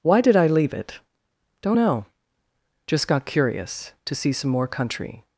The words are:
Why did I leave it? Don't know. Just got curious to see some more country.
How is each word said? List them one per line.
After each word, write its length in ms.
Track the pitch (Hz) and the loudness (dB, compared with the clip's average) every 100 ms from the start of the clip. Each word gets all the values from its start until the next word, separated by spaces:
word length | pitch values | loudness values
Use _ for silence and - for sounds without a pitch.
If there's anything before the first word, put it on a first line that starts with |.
Why 160 | 160 208 | 4 4
did 160 | 254 | 6
I 120 | 196 165 | 6 4
leave 260 | 160 151 | 2 0
it? 260 | - - - _ _ _ _ _ _ | -4 -12 -18 _ _ _ _ _ _
Don't 160 | 196 | -2
know. 300 | 233 226 120 101 _ _ _ _ _ _ _ - | 2 2 0 -6 _ _ _ _ _ _ _ -4
Just 200 | 156 - | -2 0
got 180 | 139 | -2
curious 680 | - 156 127 98 92 - - _ | 0 0 0 -2 -10 -12 -16 _
to 100 | - | -10
see 160 | 143 147 | -4 -4
some 180 | 131 139 | -2 -2
more 180 | 127 127 | -2 -4
country. 580 | - 120 - - 117 _ | -4 -6 -6 -10 -14 _